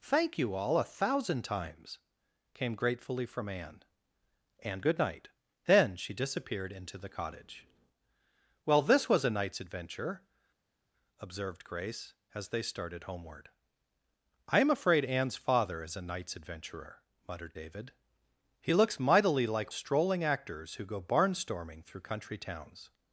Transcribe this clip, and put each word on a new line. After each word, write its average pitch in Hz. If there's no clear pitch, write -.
"Thank 330
you, 117
all, 107
a 127
thousand 214
times!" 82
came 120
gratefully 123
from 113
Anne; 87
"and 95
good 160
night." 98
Then 165
she -
disappeared 101
into 95
the 95
cottage. -
"Well, 147
this 226
was 175
a 127
night's 101
adventure," 98
observed 95
Grace, 92
as 107
they 117
started 87
homeward. 82
"I 160
am 277
afraid 170
Anne's 131
father 101
is 80
a 92
night's 87
adventurer," 82
muttered 85
David. 80
"He -
looks 214
mightily 147
like 110
strolling 175
actors 87
who 104
go 98
barnstorming 90
through 92
country 107
towns." -